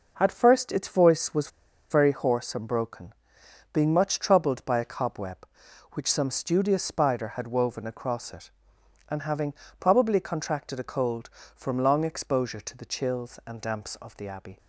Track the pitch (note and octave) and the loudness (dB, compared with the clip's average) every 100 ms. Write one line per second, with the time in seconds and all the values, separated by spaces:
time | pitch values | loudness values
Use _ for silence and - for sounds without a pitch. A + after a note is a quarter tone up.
0 | _ - G3 - A#3+ B3+ - F#3+ - F#3 | _ 0 0 6 6 6 2 -4 -2 6
1 | E3+ D#3+ - D3+ C#3 _ _ _ _ D3+ | 6 6 0 -2 -2 _ _ _ _ 4
2 | C#3+ C3+ C3+ A#2+ - A#2+ A2+ A#2+ A2+ - | 4 2 0 0 -2 -8 -2 -2 -2 -8
3 | F2+ _ _ _ - - _ D#3 D3+ D#3+ | -20 _ _ _ -20 -20 _ 0 2 2
4 | G3 - - F#3+ D3+ B2 - A#2+ A#2 - | 0 -4 4 4 4 -4 -2 -2 -2 -4
5 | B2 - F#2+ F#2 - _ - - _ - | -6 -4 -10 -10 -18 _ -20 -20 _ -8
6 | - - C#3 - - F3 G3+ F#3+ - - | -4 -2 -2 -4 0 0 2 0 -2 0
7 | D3 A#2+ A2 - B2 B2 B2 A2+ A2 - | 0 0 -6 -8 -4 0 -2 -2 -10 -8
8 | C3 A#2+ - E2+ - _ _ _ _ _ | -6 -6 -8 -16 -18 _ _ _ _ _
9 | _ D3+ D3 D3 D3 - - - F#3 A3 | _ -6 -4 -4 -4 -6 -20 -2 4 4
10 | A3+ G3+ - D#3 - D3 - B2+ B2+ - | 4 0 0 -6 -2 -4 -4 -8 -6 -2
11 | B2 A#2 - - - _ - B2+ C3 D3 | -2 -2 -10 -20 -20 _ -4 2 2 2
12 | D#3+ - - C3 B2 G#2+ - B2 A#2 - | 0 -6 -2 0 0 -6 -12 -14 -12 -4
13 | B2+ B2+ A#2+ - - A2+ A2+ A2 G2+ - | -4 -4 -8 -14 -16 -8 -6 -6 -8 -14
14 | A#2+ - G2+ F#2+ - F#2 | -16 -12 -10 -10 -14 -18